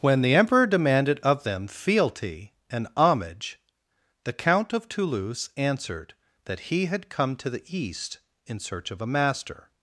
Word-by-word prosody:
When 135 -2 +4
the 125 +1 +5
emperor 225 - +7
demanded 145 - +3
of 140 +1 +2
them 100 -3 -4
fealty 105 - -1 0.2
and 115 -2 -4
homage, 130 - +2 0.6
the - - -4
count 195 +7 +2
of 230 -1 -2
Toulouse 120 - -4
answered 135 - -4 0.3
that - - -8
he 180 +3 +1
had 195 +2 -4
come 135 -3 -1
to 135 +1 -7
the 125 - -8
East 170 - -7 0.3
in 110 -3 -9
search 90 -2 -7
of - - -14
a 110 - -5
master. 140 +1 -2
140 Hz, 160 wpm, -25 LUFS, 110-175 Hz, 0.6 s, emperor